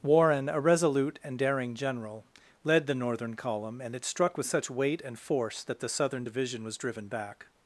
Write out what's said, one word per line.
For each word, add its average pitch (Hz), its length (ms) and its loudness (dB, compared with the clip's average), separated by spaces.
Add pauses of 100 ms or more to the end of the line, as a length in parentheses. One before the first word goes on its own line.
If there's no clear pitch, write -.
Warren, 147 460 6
a 156 100 0
resolute 151 640 4
and 131 140 -8
daring 131 380 0
general, 113 500 -6 (380)
led 156 240 4
the 143 80 0
Northern 120 400 -2
column 110 460 -4
and 123 160 -8
it - 80 -10
struck 175 320 0
with 143 100 -4
such - 240 0
weight 139 300 0
and 123 180 -10
force 123 460 -2
that - 160 -6
the 123 80 -4
Southern 135 340 -2
division 120 420 -4
was 110 140 -8
driven 110 300 -6
back. 104 400 -8 (180)